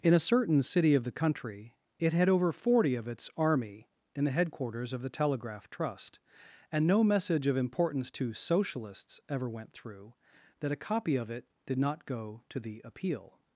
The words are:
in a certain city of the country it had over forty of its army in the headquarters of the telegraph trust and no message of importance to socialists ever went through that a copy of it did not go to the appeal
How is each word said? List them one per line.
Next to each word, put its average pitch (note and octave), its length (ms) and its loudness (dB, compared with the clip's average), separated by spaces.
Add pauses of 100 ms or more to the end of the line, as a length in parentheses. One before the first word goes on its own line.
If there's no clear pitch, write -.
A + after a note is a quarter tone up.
in E3+ 120 8
a E3+ 40 6
certain E3 440 4
city D#3+ 320 4
of B2+ 80 2
the A#2 80 -4
country A#2 640 -4 (240)
it E3 120 2
had E3+ 160 4
over F3+ 240 4
forty G#3+ 440 2
of A2+ 120 -6
its A#2 300 -8
army B2+ 500 0 (280)
in C#3+ 80 0
the C#3+ 80 2
headquarters B2 640 -2
of B2 100 -6
the C3 60 -6
telegraph A#2+ 600 -2
trust - 480 -8 (540)
and D#3 160 2
no G#3 160 4
message F3+ 420 2
of C3+ 100 2
importance C3 560 -2
to A#2+ 220 -4
socialists B2 960 -4
ever C3 180 -4
went A2+ 260 -10
through G#2 420 -16 (440)
that D3 120 -2
a C#3+ 40 0
copy G#3 400 -2
of A#2 140 -2
it A#2 160 -8 (220)
did C3 100 -2
not C#3+ 300 -2
go A2+ 420 -8
to C#3 100 -8
the A2 240 -10
appeal A2 540 -8 (180)